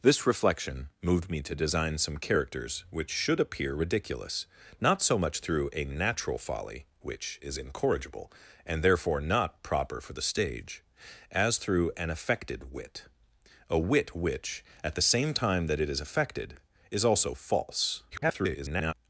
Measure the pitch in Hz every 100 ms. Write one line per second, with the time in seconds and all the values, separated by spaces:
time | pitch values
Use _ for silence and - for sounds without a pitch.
0 | 131 143 - 117 101 85 - 65 65 _
1 | 85 90 90 80 69 - 78 82 80 76
2 | - 71 - 92 64 - 60 - - 80
3 | - - - 139 - - 69 71 85 107
4 | - 62 50 - - - - - 131 185
5 | - 113 80 - - 78 71 - 69 69
6 | 101 113 - 58 - 57 53 57 - _
7 | - - - - 69 67 65 - 139 78
8 | 69 - - - - - - 82 90 90
9 | 87 71 78 117 87 _ - 76 69 58
10 | - 65 - - 87 57 - - _ _
11 | - - - 95 110 - - 90 82 -
12 | 82 78 - 120 - - 65 64 - -
13 | - _ _ _ _ - _ 82 85 143
14 | - 85 85 64 - - - - 76 78
15 | - 120 151 143 110 92 80 76 76 69
16 | - - 147 - - - _ _ _ 104
17 | 113 101 - 62 - 101 - - - -
18 | - - 160 - 87 71 69 85 80 -